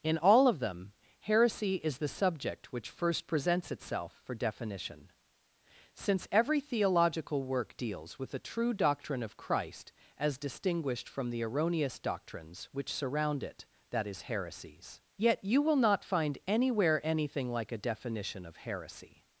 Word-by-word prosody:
In 160 +1 +2
all 210 - +9
of 235 - +4
them 100 -4 -5 0.3
heresy 215 -2 +4
is 155 -6 -2
the 150 - 0
subject 165 -5 -2
which 120 -1 -5
first 170 -2 -1
presents 175 +3 +1
itself - - -6
for - - -6
definition; 110 -4 -5 0.8
since 195 -3 -1
every 255 +9 +5
theological 170 - +2
work 130 -2 -3
deals 100 -10 -6
with 130 - -7
the - - -4
true 235 +1 -1
doctrine 145 - +1
of 110 -2 -7
Christ - - -3 0.2
as 145 -3 0
distinguished 145 - -2
from 130 -3 -4
the 120 -1 -2
erroneous 145 +3 0
doctrines 80 +3 -7
which 140 0 -4
surround 150 +1 -1
it, - - -10 0.2
that 115 -3 -1
is, 100 -2 -8
heresies. - - -7 0.2
Yet 230 +1 +3
you 235 +9 +4
will 310 +1 +4
not 220 -7 +5
find 155 -7 0
anywhere 210 -8 +4
anything 150 -5 -1
like 115 -2 -3
a 115 - -3
definition 110 -4 -4
of 85 -2 -14
heresy. - - -9
150 Hz, 150 wpm, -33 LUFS, 120-195 Hz, 0.8 s, all